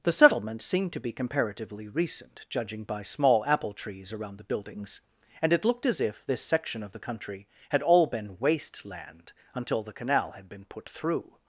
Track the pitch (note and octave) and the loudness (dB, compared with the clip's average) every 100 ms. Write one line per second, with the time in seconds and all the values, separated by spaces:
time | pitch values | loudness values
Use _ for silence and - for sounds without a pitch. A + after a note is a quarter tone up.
0 | - - D4+ C#3+ G#2+ A2+ - F#3 F#3+ C#3 | 4 8 8 8 -4 -2 0 2 0 -4
1 | A#2 A2 B2 C#3+ A2 G2+ G2+ G#2 G#2+ A#2+ | -8 -6 -2 0 0 -4 -10 -10 -6 -4
2 | F3 - - - - C3 G#2 G#2+ G#2+ G#2 | 0 -2 -4 -20 -8 -6 -4 -8 -6 -4
3 | G2 - C#3 A2+ A2 D3+ A2 G2+ A2 F#2+ | -4 2 6 6 4 0 0 -8 -10 -10
4 | G2 G#2+ G#2 G2+ - A#2 - - - - | -10 -8 -8 -10 -6 -6 -6 -8 -6 -6
5 | _ _ - - D#3+ D#3+ A3 A#3+ C4+ F#3 | _ _ -20 -4 0 2 2 2 0 2
6 | A2 - - B2+ - D#3+ - A2+ G#2 - | 0 -2 -4 0 2 2 -2 -8 -8 -10
7 | - A2+ - G2 - _ - C#3+ C#3+ F3 | -8 -8 -8 -10 -14 _ -2 -2 6 6
8 | D3+ A2+ G#2 F#2 C3+ D#3+ - - G2+ F2 | 6 0 -6 -2 0 2 -2 -4 -10 -12
9 | D2+ E2 - _ _ B2+ A#2+ A#2 G#2 - | -14 -18 -20 _ _ -8 -2 -2 -4 -8
10 | B2 C#3 E2+ - F#2+ G2 G2 A2 - - | 0 0 0 -10 -16 -16 -14 -14 -14 -6
11 | D#3+ D#3 - _ | -2 -2 -4 _